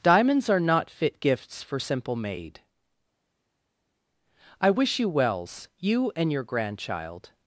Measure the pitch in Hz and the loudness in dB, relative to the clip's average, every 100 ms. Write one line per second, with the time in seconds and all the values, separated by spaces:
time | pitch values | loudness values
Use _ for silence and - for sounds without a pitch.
0 | 175 180 247 285 - 185 165 165 - - | 6 6 4 2 2 2 4 2 0 -2
1 | 156 _ 143 127 - - - 131 - 131 | -4 _ 0 0 -4 -18 -8 -8 -4 -4
2 | 123 120 104 92 80 - _ _ _ _ | -4 -6 -6 -8 -10 -16 _ _ _ _
3 | _ _ _ _ _ _ _ _ _ _ | _ _ _ _ _ _ _ _ _ _
4 | _ _ _ _ - - 196 202 269 - | _ _ _ _ -20 0 2 4 0 0
5 | 220 147 123 95 87 - - _ 190 233 | 0 2 2 0 -8 -14 -20 _ -2 0
6 | 254 - 165 143 120 123 104 104 - 87 | 0 -2 -2 -2 -2 -4 -4 -6 -6 -6
7 | 80 87 - _ | -6 -12 -18 _